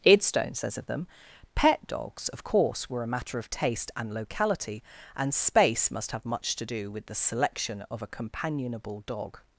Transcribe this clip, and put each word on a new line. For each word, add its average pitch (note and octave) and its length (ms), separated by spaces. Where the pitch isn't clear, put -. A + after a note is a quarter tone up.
Idstone F3+ 500
says A2+ 220
of - 100
them: C#3 200
Pet - 320
dogs, - 440
of - 140
course, C#3+ 460
were B2 140
a A2+ 40
matter B2 300
of A2+ 120
taste - 460
and A2+ 180
locality, A2+ 680
and C#3 180
space - 580
must - 200
have A2+ 140
much - 300
to A#2+ 100
do A2 260
with G#2 160
the G#2+ 80
selection A2+ 760
of A2+ 120
a G#2+ 60
companionable A#2 960
dog. G#2+ 340